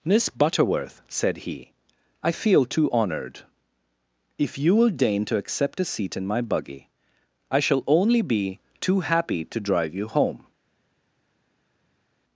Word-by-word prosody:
"Miss 205 Hz, +8 st, +3 dB
Butterworth," -, -, 0 dB
said -, -, -1 dB
he, -, -, -10 dB, 0.5 s
"I -, -, +2 dB
feel 195 Hz, -, +4 dB
too 150 Hz, +4 st, +1 dB
honored. 110 Hz, -9 st, -2 dB, 1.0 s
If 145 Hz, -2 st, -2 dB
you 165 Hz, +7 st, +4 dB
will 235 Hz, +2 st, +6 dB
deign 105 Hz, -, 0 dB
to -, -, -1 dB
accept 140 Hz, -, -2 dB
a -, -, +2 dB
seat 105 Hz, -, -4 dB
in 95 Hz, -, -4 dB
my 105 Hz, +4 st, -1 dB
buggy, 70 Hz, -, -5 dB, 0.6 s
I 135 Hz, -, +4 dB
shall 140 Hz, -2 st, +2 dB
only 205 Hz, +11 st, +4 dB
be 100 Hz, -, -2 dB, 0.2 s
too 190 Hz, +1 st, +2 dB
happy 165 Hz, -, 0 dB
to 115 Hz, -, -6 dB
drive 90 Hz, -6 st, -1 dB
you 100 Hz, +3 st, -4 dB
home." -, -, 0 dB
130 Hz, 140 wpm, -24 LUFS, 100-170 Hz, 1.0 s, will